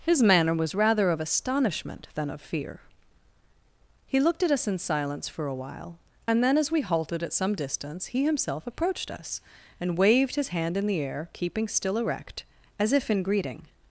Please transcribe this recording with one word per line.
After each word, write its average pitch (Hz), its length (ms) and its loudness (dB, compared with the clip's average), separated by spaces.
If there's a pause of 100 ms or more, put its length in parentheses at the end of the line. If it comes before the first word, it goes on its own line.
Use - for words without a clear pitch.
His 320 200 4
manner 170 300 6
was 160 200 0
rather 208 380 4
of 160 100 0
astonishment 240 920 -2
than 151 140 -2
of 147 120 -8
fear. - 380 -6 (1300)
He 269 120 2
looked 330 240 2
at 330 80 2
us 277 160 2
in 196 100 0
silence 147 520 -2
for 156 160 -6
a 139 100 -4
while, 147 420 -10 (300)
and 233 160 4
then 269 140 4
as 302 140 0
we 320 100 2
halted 165 420 -2
at - 100 -6
some 196 220 0
distance 151 520 -6
he 262 160 -2
himself 277 420 -2
approached - 460 -2
us, - 300 -10 (380)
and 175 180 -2
waved 233 380 4
his 285 140 -2
hand 170 260 -2
in 202 120 0
the 196 120 0
air, 139 340 -4
keeping 208 340 -2
still 196 300 -2
erect, 180 460 -6 (360)
as 214 140 2
if 277 160 2
in 202 120 2
greeting. 180 460 -2 (240)